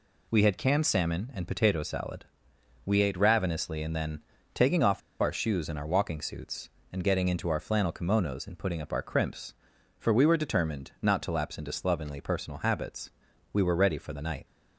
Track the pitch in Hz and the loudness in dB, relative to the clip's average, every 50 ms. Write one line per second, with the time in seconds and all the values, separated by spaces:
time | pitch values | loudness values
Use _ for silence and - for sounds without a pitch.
0 | _ _ _ _ _ _ - 110 101 104 95 - - 135 143 151 151 - - 98 | _ _ _ _ _ _ 2 4 4 4 2 2 0 2 2 2 2 2 2 2
1 | 85 82 85 87 110 127 - 98 87 - 98 - 113 107 90 80 76 - - - | 2 2 0 -2 -4 -6 -6 -8 -4 -4 -2 2 2 4 4 2 -2 -4 -4 -6
2 | - - - - - _ _ _ _ - _ _ _ _ - - - 98 101 101 | -6 -6 -8 -10 -14 _ _ _ _ -20 _ _ _ _ -20 -10 -2 2 2 4
3 | 101 101 90 87 98 107 113 110 92 87 82 80 - - 80 78 78 80 80 80 | 4 2 2 4 4 4 4 4 2 0 0 -2 -4 -4 -4 -4 -2 -2 -2 -2
4 | 78 78 78 76 - _ _ _ _ _ _ - 123 139 170 170 127 101 98 - | -2 -4 -4 -8 -10 _ _ _ _ _ _ 2 2 4 4 4 4 2 2 0
5 | _ _ _ _ 107 78 76 - - 113 104 87 76 78 78 73 73 78 82 95 | _ _ _ _ -2 -2 -2 -2 -2 0 0 0 0 -2 -4 -4 -2 0 2 2
6 | 101 - 80 76 - - - 71 67 - - - - - _ _ _ _ - 95 | 2 0 -4 -6 -6 -8 -8 -10 -10 -10 -12 -12 -12 -16 _ _ _ _ -6 -2
7 | 85 98 98 92 90 90 90 90 - 85 80 76 - - 107 107 98 85 - - | 2 2 2 4 2 2 0 0 0 0 -2 -2 -2 -2 0 0 0 0 -2 -2
8 | 85 90 104 110 90 76 65 67 - - - - - 95 87 80 76 - - 65 | -2 0 2 2 0 -2 -4 -6 -8 -12 -10 -6 -4 -4 -4 -4 -4 -4 -4 -4
9 | - - - 143 104 76 - - - - - _ _ _ _ _ _ _ _ _ | -4 -2 -2 0 0 0 -4 -10 -14 -16 -18 _ _ _ _ _ _ _ _ _
10 | - 117 107 113 143 156 165 156 156 - - 95 82 80 76 69 67 - _ _ | 0 2 4 4 4 4 4 2 0 0 0 0 0 0 -4 -6 -10 -14 _ _
11 | - 101 101 85 - - 85 78 73 - - - 76 71 - - - 92 87 76 | 0 0 2 2 0 -2 -2 -2 -2 -4 -6 -8 -8 -8 -8 -4 0 0 0 0
12 | 78 73 73 71 - - 90 82 - - 71 71 - 113 110 87 69 - - - | -2 -6 -6 -8 -2 -2 -2 -2 -2 -8 -8 -4 -2 -2 -2 -2 -4 -8 -8 -14
13 | - - _ _ _ _ _ _ _ _ - 104 95 87 87 82 98 98 80 71 | -16 -16 _ _ _ _ _ _ _ _ 0 2 2 2 4 4 4 2 2 -2
14 | - - 73 71 76 82 78 69 - _ _ _ _ _ _ | -6 -8 -8 -4 -4 -4 -4 -6 -8 _ _ _ _ _ _